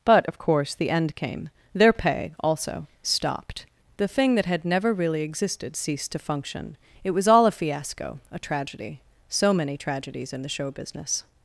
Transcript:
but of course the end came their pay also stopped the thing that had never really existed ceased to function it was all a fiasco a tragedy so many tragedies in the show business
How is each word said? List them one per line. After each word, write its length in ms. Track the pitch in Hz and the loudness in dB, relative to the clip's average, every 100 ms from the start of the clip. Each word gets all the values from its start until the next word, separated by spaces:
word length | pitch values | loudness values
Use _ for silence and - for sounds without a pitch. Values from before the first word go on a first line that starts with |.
but 200 | - 214 - | 8 6 6
of 140 | - | -4
course 360 | - 151 143 | 2 2 0
the 160 | - 156 | -4 0
end 260 | 165 160 - | 0 0 -4
came 340 | 147 - 156 _ _ | -8 -6 -12 _ _
their 180 | 185 226 | 4 6
pay 400 | 226 175 165 156 151 | 6 0 0 -6 -2
also 460 | 156 156 - - 147 _ | -2 0 -4 -8 -12 _
stopped 640 | - - 147 - - - - _ _ - | -4 -2 -2 -4 -8 -14 -16 _ _ -4
the 100 | 202 | -2
thing 260 | - 269 | 2 4
that 120 | 233 175 | 4 2
had 180 | 175 | -2
never 280 | 170 180 226 | 2 2 2
really 300 | 196 170 156 | 0 0 0
existed 520 | 156 156 196 - 131 | -4 -4 -4 -4 -8
ceased 380 | 151 - 143 - | -6 -6 -6 -6
to 60 | 156 | -8
function 580 | - 147 - - - 151 _ - | -4 -4 -4 -10 -12 -14 _ -8
it 100 | 190 | -2
was 160 | 180 196 | 2 6
all 180 | 226 226 | 8 6
a 60 | |
fiasco 680 | - 160 143 139 - - - _ | 2 -4 -4 -8 -8 -10 -10 _
a 80 | 147 | -12
tragedy 640 | - 147 139 - 110 151 _ _ _ | -6 -6 -6 -10 -12 -14 _ _ _
so 260 | - 202 | 2 4
many 220 | 190 143 143 | 4 0 -4
tragedies 560 | - 135 135 135 127 | -4 -6 -6 -10 -8
in 100 | 131 | -8
the 60 | 139 | -8
show 220 | - 139 | -6 -6
business 560 | - - 139 143 - - _ | -8 -12 -10 -6 -6 -8 _